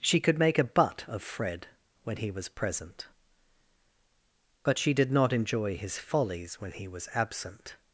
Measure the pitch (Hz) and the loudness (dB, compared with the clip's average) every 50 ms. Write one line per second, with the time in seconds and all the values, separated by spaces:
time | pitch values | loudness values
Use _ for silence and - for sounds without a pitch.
0 | - - - 165 - 170 156 156 160 160 156 - 135 117 _ 175 156 107 - - | 2 2 2 4 4 2 4 4 4 4 6 4 2 4 _ 4 4 4 2 -8
1 | - - 113 98 - - - - 117 92 87 90 - - _ _ _ _ _ _ | -10 -8 -8 -8 -8 -10 -6 -4 -4 -4 -4 -6 -12 -18 _ _ _ _ _ _
2 | _ 113 107 104 113 104 95 95 90 - _ - - 98 87 - 82 85 - - | _ -8 -6 -4 -4 -6 -4 -6 -8 -8 _ -4 -2 -2 -2 -4 -8 -12 -16 -18
3 | - - _ _ _ _ _ _ _ _ _ _ _ _ _ _ _ _ _ _ | -20 -20 _ _ _ _ _ _ _ _ _ _ _ _ _ _ _ _ _ _
4 | _ _ _ _ _ _ _ _ _ _ _ _ _ 143 - - - 151 139 135 | _ _ _ _ _ _ _ _ _ _ _ _ _ 0 0 2 2 2 4 4
5 | 135 127 135 139 131 123 127 117 110 - - 113 107 101 92 78 104 95 - - | 2 4 4 4 4 4 4 0 0 0 0 0 0 -2 -2 -4 -6 -8 -8 -10
6 | - - - 151 131 98 90 85 87 85 - - 104 92 85 - 101 95 92 90 | -6 0 2 2 2 2 -2 -6 -8 -10 -12 -10 -10 -10 -10 -10 -12 -10 -10 -10
7 | - - - 120 113 - - - - - 101 - _ - - _ _ _ | -12 -4 0 0 0 0 -2 -10 -10 -12 -14 -14 _ -18 -18 _ _ _